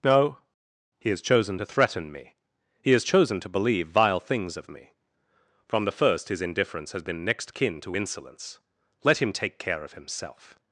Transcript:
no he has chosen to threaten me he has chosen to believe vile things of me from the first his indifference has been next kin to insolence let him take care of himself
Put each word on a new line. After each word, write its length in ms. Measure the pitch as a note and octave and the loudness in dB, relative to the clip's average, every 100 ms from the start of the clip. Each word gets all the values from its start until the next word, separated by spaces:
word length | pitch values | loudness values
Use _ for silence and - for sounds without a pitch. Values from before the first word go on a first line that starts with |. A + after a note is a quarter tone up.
no 340 | F3+ C3+ D3 C#3+ _ _ _ _ _ _ | 6 6 4 -2 _ _ _ _ _ _
he 120 | A2+ | -2
has 100 | F#2+ | -2
chosen 380 | - B2 G2+ F#2 | 2 2 2 -6
to 80 | |
threaten 440 | - - B2+ F#2 D#2 | -4 2 2 0 -10
me 260 | C#2+ B1+ _ _ _ _ _ | -14 -18 _ _ _ _ _
he 100 | C#3 | 4
has 120 | B2 | 4
chosen 380 | - F#3+ D#3+ G2 | 6 4 4 0
to 80 | F2+ | -2
believe 400 | F#2+ A2+ G2+ D#2+ | -2 0 0 2
vile 320 | G2 A2 F#2 | 4 4 2
things 340 | - B2 F2+ | -2 -4 -4
of 140 | E2 - | -10 -14
me 240 | C#2+ C2 _ _ _ _ _ _ _ _ | -20 -20 _ _ _ _ _ _ _ _
from 160 | A2 | -2
the 80 | G#2 | -2
first 380 | - C#3 E2 - | 2 2 2 -4
his 120 | F#2 | -6
indifference 520 | F2+ F2 F#2+ E2+ D2+ | -4 -4 -4 -6 -10
has 100 | F#2+ | -10
been 220 | D#2+ E2 | -8 -6
next 280 | F2+ A#2 - | -4 -6 -8
kin 280 | - B2 D#2 | -4 -4 -4
to 160 | F#2+ F#2 | -8 -6
insolence 640 | G#2 - C2 C2 - - _ _ _ _ | -6 -10 -14 -18 -18 -20 _ _ _ _
let 140 | C#3 D#3 | 0 2
him 160 | B2 | 0
take 240 | - G#2+ _ | -2 -8 _
care 260 | - D#2+ | -8 -6
of 100 | D2+ | -8
himself 680 | D#2 C#2+ - D#2+ - - _ _ | -16 -14 -12 -12 -16 -20 _ _